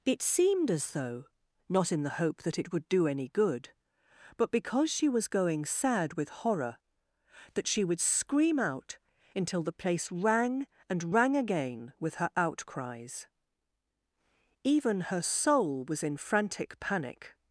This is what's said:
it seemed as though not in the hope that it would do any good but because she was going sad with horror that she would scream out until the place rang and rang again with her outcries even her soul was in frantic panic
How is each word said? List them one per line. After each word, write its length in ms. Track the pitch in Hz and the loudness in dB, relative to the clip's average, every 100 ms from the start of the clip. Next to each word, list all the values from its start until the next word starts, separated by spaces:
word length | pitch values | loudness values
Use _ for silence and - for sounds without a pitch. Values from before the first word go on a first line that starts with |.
it 200 | - 254 | 0 0
seemed 480 | - - 370 381 294 | 0 4 4 4 2
as 220 | 160 - | 0 -2
though 340 | - 127 120 135 _ _ _ _ | -6 -6 -8 -12 _ _ _ _
not 220 | 185 180 | 2 2
in 120 | 160 | 0
the 140 | 143 - | -2 0
hope 200 | 165 - | -2 -2
that 160 | 170 170 | -4 -4
it 160 | 170 | -2
would 160 | 170 - | -4 2
do 180 | 185 160 | 2 2
any 220 | 139 127 | 0 -4
good 400 | - 208 123 - _ _ _ _ - - | 0 0 0 -8 _ _ _ _ -20 -20
but 140 | - 226 | -2 0
because 400 | 240 - 247 311 | 0 0 2 2
she 180 | - 302 | 2 2
was 200 | 240 - | 2 0
going 360 | 202 175 156 | 2 2 0
sad 520 | 147 - 269 226 156 | -2 0 2 2 0
with 260 | - 147 - | -2 -6 -2
horror 380 | 233 190 120 - _ _ _ _ _ - - | -2 0 -2 -8 _ _ _ _ _ -20 -6
that 140 | - - | -4 -2
she 160 | - | 0
would 160 | 180 170 | 0 0
scream 580 | - - - 285 320 302 | 2 0 0 2 4 2
out 400 | 190 131 - - _ _ _ - | 0 -4 -10 -20 _ _ _ -4
until 260 | 175 180 | -2 -2
the 140 | 160 - | -2 -4
place 360 | 190 175 - | -2 -2 -2
rang 560 | 175 214 226 247 262 277 _ _ | 0 2 2 2 -2 -6 _ _
and 260 | 180 170 | -4 2
rang 220 | 214 254 | 2 4
again 600 | 285 226 175 131 117 120 _ | 2 0 -2 -2 -6 -14 _
with 180 | 160 - | -8 -4
her 120 | 151 - | -2 0
outcries 920 | 170 - - - 127 120 120 - - _ _ _ _ _ _ _ _ _ _ _ _ _ | 0 -2 -10 -8 -8 -10 -12 -14 -16 _ _ _ _ _ _ _ _ _ _ _ _ _
even 460 | 269 294 247 196 170 | 2 2 2 0 0
her 100 | 185 | -2
soul 640 | - - 302 294 175 135 | -2 0 4 4 2 -2
was 180 | 131 156 | -4 -4
in 160 | 151 143 | -2 -4
frantic 600 | - 208 208 - - - | 0 0 0 -6 -8 -8
panic 580 | - 196 127 - - - _ | -4 -4 -4 -12 -20 -20 _